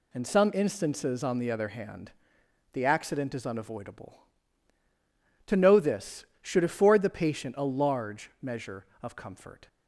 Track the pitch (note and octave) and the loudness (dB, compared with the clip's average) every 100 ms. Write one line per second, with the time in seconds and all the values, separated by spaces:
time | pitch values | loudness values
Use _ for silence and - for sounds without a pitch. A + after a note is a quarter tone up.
0 | _ - B2 G3+ G#3 F#3+ G3+ - D#3 C#3 | _ -8 0 4 4 2 -2 0 -4 -2
1 | C#3 B2 C#3 B2 A#2+ A2+ G#2+ A#2 G#2+ F#2+ | -4 -2 -2 -2 -2 -2 -4 -6 -12 -14
2 | F#2+ _ _ _ _ _ _ C#3 B2+ D#3+ | -16 _ _ _ _ _ _ -2 2 0
3 | - C#3+ C#3 C3 C3 A2+ A2 A2 G2 G#2 | 0 -4 -4 -6 -6 -8 -8 -12 -12 -18
4 | - - _ _ _ _ _ _ _ _ | -20 -20 _ _ _ _ _ _ _ _
5 | _ _ _ _ - G3 F#3 G#3 D3+ G2+ | _ _ _ _ -2 6 8 8 6 -2
6 | - - - _ - F#3+ E3 - G3+ G#3+ | -8 -16 -20 _ -2 0 0 4 6 6
7 | F#3+ - E3 C#3 C3 B2+ C#3 C3 C#3+ C3 | 4 0 -2 -2 -8 -4 -4 0 0 0
8 | G#2+ G#2 - _ C3 A#2 A2 G2 _ _ | -4 -10 -16 _ -8 -8 -10 -14 _ _
9 | A#2+ - A2 F#2 - - - _ | -14 -12 -16 -16 -18 -20 -20 _